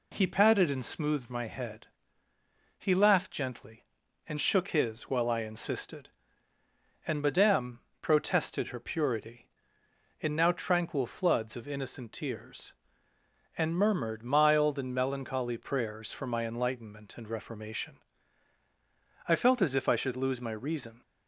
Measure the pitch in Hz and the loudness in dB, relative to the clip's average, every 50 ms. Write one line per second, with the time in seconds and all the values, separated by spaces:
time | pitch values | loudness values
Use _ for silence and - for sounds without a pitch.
0 | _ _ - - 190 180 - - 208 220 220 196 185 147 139 131 123 - - - | _ _ 0 0 0 2 4 4 6 6 6 6 4 2 2 0 0 -2 0 0
1 | 151 151 151 139 123 117 123 120 120 110 - 135 127 113 92 - - _ _ _ | 0 0 0 -2 -2 -6 -6 -6 -6 -6 -6 -6 -8 -8 -8 -12 -18 _ _ _
2 | _ _ _ _ _ _ _ _ _ _ _ _ _ _ _ _ - 202 180 185 | _ _ _ _ _ _ _ _ _ _ _ _ _ _ _ _ 0 0 4 4
3 | 202 208 202 180 180 - - - 139 127 123 - - 113 113 - _ _ _ _ | 6 6 6 4 2 -2 -4 -2 -2 -2 -4 -8 -16 -18 -20 -20 _ _ _ _
4 | _ _ _ _ _ - 156 147 - - - 190 180 - - 156 131 113 110 - | _ _ _ _ _ -6 -2 0 0 4 2 2 2 2 2 2 2 2 -2 -8
5 | - - 135 123 120 120 117 117 110 107 110 - - - 127 - - - - 147 | -6 -2 0 0 2 2 0 0 -2 -4 -2 -2 -2 0 -2 -2 -4 -6 -8 -14
6 | 131 - _ _ _ _ _ _ _ _ _ _ _ _ _ _ _ _ _ _ | -16 -18 _ _ _ _ _ _ _ _ _ _ _ _ _ _ _ _ _ _
7 | _ - 156 147 143 147 135 175 202 220 190 135 123 123 120 - _ _ _ _ | _ -4 -2 0 0 0 4 4 4 4 4 2 0 -4 -12 -14 _ _ _ _
8 | - - 156 151 - - - 165 - - - - 123 - - 120 _ - - 165 | 0 2 2 2 4 2 2 2 2 0 -2 -4 -4 -4 -6 -10 _ -6 -2 0
9 | 151 135 120 107 - 117 117 - _ _ _ _ _ _ _ _ _ _ _ _ | 0 0 0 -2 -4 -10 -16 -16 _ _ _ _ _ _ _ _ _ _ _ _
10 | _ _ _ _ - 151 151 156 165 175 175 - - - 180 175 175 - - 143 | _ _ _ _ -4 -2 0 2 2 2 2 0 0 0 0 0 0 -2 -2 -2
11 | 123 - - - 185 175 147 117 113 110 - 123 113 139 143 139 135 123 - - | -2 -2 -4 0 2 2 2 2 0 -4 -8 -8 -6 -6 -6 -4 -4 -6 -6 -8
12 | 120 110 - - 156 139 117 98 - 127 - - - - - _ _ _ _ _ | -10 -8 -8 -6 -4 -4 -6 -6 -10 -14 -12 -12 -12 -12 -14 _ _ _ _ _
13 | _ _ _ _ _ _ _ _ _ _ _ - 160 160 165 175 202 220 208 160 | _ _ _ _ _ _ _ _ _ _ _ -2 -2 0 2 2 2 2 2 0
14 | 120 113 110 110 113 120 139 151 151 151 151 151 151 151 139 139 127 127 127 127 | 0 -2 -4 -6 -2 2 4 6 6 6 6 6 4 2 2 -2 -6 -2 0 0
15 | 127 135 139 139 131 - 135 131 123 120 120 113 _ - 139 135 120 107 107 110 | 0 0 -2 -4 -6 -4 -2 -2 -2 -2 -4 -6 _ -2 -2 0 0 -2 -4 -8
16 | 110 - - - 139 127 120 117 117 113 113 120 123 123 131 120 117 107 104 107 | -8 -8 -6 -4 -4 -2 -2 -2 -2 -2 -2 -2 -2 -2 -2 -4 -10 -14 -14 -14
17 | 107 - - - 113 104 113 110 - - 117 104 107 107 110 - - - 139 _ | -16 -14 -12 -12 -6 -6 -6 -6 -6 -10 -10 -8 -8 -8 -6 -8 -8 -8 -12 _
18 | _ _ _ _ _ _ _ _ _ _ _ _ _ _ _ _ _ _ _ _ | _ _ _ _ _ _ _ _ _ _ _ _ _ _ _ _ _ _ _ _
19 | _ _ _ _ - - 170 - - 254 254 - 190 139 127 135 - - 123 113 | _ _ _ _ 0 0 0 4 4 4 4 4 2 2 2 2 2 2 2 2
20 | - 135 120 127 131 135 131 120 123 117 110 107 117 147 165 147 - 113 113 117 | 2 -2 -2 0 -2 -2 -2 -2 -4 -6 -6 -4 -4 -4 -4 -4 -4 -8 -14 -16
21 | _ _ _ _ _ | _ _ _ _ _